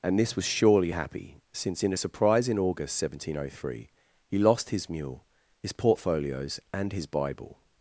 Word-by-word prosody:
And 90 +2 +1
this 115 +2 +2
was 95 - -2
surely 100 -6 +5
happy; 85 -4 -8
since 90 -2 -4
in 100 - +3
a 95 - -2
surprise 110 +6 +3
in 110 -3 +1
August 90 -2 -1
seventeen 75 +2 -4
oh 70 -2 -5
three, 70 - -9 0.4
he 100 - -2
lost 110 +3 +5
his 100 -5 -4
mule, 70 -6 -8 0.4
his - - -5
portfolios, 70 -3 0
and 100 0 -4
his 85 -7 -5
Bible. 70 -1 -5
90 Hz, 175 wpm, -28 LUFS, 75-105 Hz, 0.4 s, surely